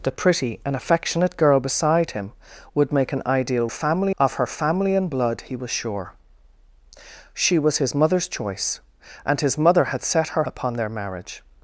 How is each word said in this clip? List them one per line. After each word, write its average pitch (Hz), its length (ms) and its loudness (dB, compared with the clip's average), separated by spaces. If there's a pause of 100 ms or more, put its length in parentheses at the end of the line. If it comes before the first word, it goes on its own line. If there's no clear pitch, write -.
The 139 80 0
pretty 127 540 0
and 139 100 -2
affectionate 165 640 0
girl 143 220 6
beside 156 520 0
him 101 200 -6 (420)
would 147 180 2
make 143 220 2
an 135 120 -2
ideal 127 420 2
family. 180 500 -2
Of 139 160 2
her 127 120 0
family 190 480 0
and 190 160 0
blood 123 320 -2
he - 140 -8
was 120 140 -8
sure. 101 440 -6 (1200)
She - 240 0
was 147 200 2
his 131 160 0
mother's 160 340 2
choice, - 520 -6 (440)
and 143 160 0
his 143 180 0
mother 160 280 4
had - 180 -6
set 160 260 0
her 156 140 0
upon 123 300 -4
their 117 140 -2
marriage. 101 540 -8 (220)